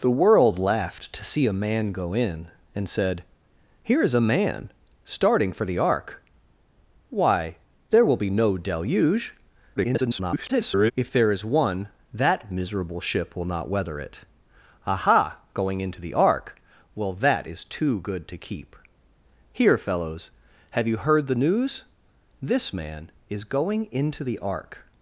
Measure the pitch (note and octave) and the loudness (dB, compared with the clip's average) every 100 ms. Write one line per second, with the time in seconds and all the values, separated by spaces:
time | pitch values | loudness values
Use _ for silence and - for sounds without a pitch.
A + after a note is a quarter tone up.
0 | C3 B2+ F#3+ G#3+ A#2+ F2+ F#2 A2 F#2 - | 2 4 6 8 6 4 0 2 -2 -8
1 | - - - D3+ B2 G2 G#2+ A2 G#2+ F#2+ | -16 -12 -6 0 0 0 0 0 -2 -2
2 | F2 G#2 A2+ E2 E2 - _ G2+ G2 - | -2 0 0 -2 -12 -20 _ -6 -4 0
3 | F#2+ F2+ - _ _ _ _ _ - C#4 | 0 -2 -8 _ _ _ _ _ -2 0
4 | G#3 A#2+ A2 C#3 G3+ G#1+ - _ _ _ | 2 2 2 2 0 -4 -10 _ _ _
5 | - - G3 A#3 G2 - F#2 F2+ E3+ D#2 | -14 0 2 4 0 -2 -4 0 0 0
6 | - - _ _ _ _ _ _ _ _ | -4 -20 _ _ _ _ _ _ _ _
7 | _ A3 D3+ F#2 E2 - _ _ _ A3 | _ 0 2 2 -2 -10 _ _ _ 4
8 | G#3+ A2 G2+ G2+ A2 F#2 F2 E2 F#2 G3 | 6 2 2 2 2 0 -2 -4 0 2
9 | D#3 A3 - - _ _ _ - A2 B2+ | 2 2 -4 -16 _ _ _ -2 0 0
10 | B2 A#2+ F#2 F#2 - C4 - G3 G#2+ B2+ | 0 -2 -2 -4 -2 -2 0 2 2 0
11 | A#2+ B2+ A2 G2 G#2+ C#3+ B2 F#2 G2+ _ | 0 2 2 0 0 0 0 -2 -8 _
12 | _ A2 C#3 F#3 G2+ F#2 F2+ G2+ E2+ E2+ | _ -2 0 0 -4 -4 -2 -4 -4 -6
13 | - G2 E2+ - F2 E2+ C2+ G2 E2+ D2 | -4 -4 -4 -6 -4 -4 -2 -4 -4 -8
14 | D2 - - _ _ _ - _ - F#2+ | -10 -16 -20 _ _ _ -20 _ -4 0
15 | F#3+ A3 D2+ - _ - F#2+ F#2+ F#2+ E2+ | 4 4 2 -6 _ -4 -2 -2 -4 -6
16 | E2+ - F#3 D2+ - - _ - _ - | -4 2 4 2 -6 -20 _ -20 _ -6
17 | G2+ F#2+ C#3 G2 C#2 E2+ - - D3+ G#2+ | -6 0 0 0 -4 -12 -12 -4 -2 0
18 | F2 F#2 D#2+ F2 - F2+ C#2 - _ _ | -4 -8 -8 -14 -10 -10 -10 -20 _ _
19 | _ _ _ _ _ - A#3 B2 - F2+ | _ _ _ _ _ 0 2 4 0 -2
20 | D#2+ E2 - _ _ _ _ B2 A2+ A2 | -4 -8 -14 _ _ _ _ -2 0 0
21 | A#2+ D3+ C3+ A#2+ D3 G#3+ C4+ - - _ | 2 2 2 2 2 2 0 -6 -16 _
22 | _ _ _ _ C#3 B3+ - F#2 D2+ D#2 | _ _ _ _ -2 -2 -2 -6 -8 -10
23 | E2 _ _ G#2 G#2 C3+ F3 G#3+ A3 C3 | -14 _ _ -8 -2 -2 0 -2 -2 -2
24 | D3 C#3+ C3 A2+ G2 F2+ - - - _ | -2 -2 -6 -4 -4 -6 -8 -20 -20 _